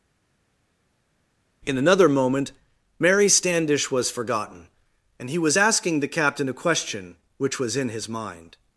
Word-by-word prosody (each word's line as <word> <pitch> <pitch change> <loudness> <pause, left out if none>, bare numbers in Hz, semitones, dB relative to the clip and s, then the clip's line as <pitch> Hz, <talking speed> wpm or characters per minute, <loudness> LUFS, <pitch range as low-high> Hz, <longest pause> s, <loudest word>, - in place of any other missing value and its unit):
In 140 -2 -3
another 180 +4 +5
moment 135 0 -1 0.5
Mary 195 +4 +4
Standish 165 -7 +3
was 125 -3 -1
forgotten, 105 -7 -7 0.5
and 125 - -12
he 175 - -4
was 160 +1 +2
asking 200 -7 +3
the 145 - -3
captain 145 -3 -1
a - - -4
question 130 - -3 0.2
which 135 0 -4
was 125 0 -3
in 130 -4 -3
his 110 -1 -9
mind. 95 -7 -12
140 Hz, 135 wpm, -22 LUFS, 115-165 Hz, 0.5 s, another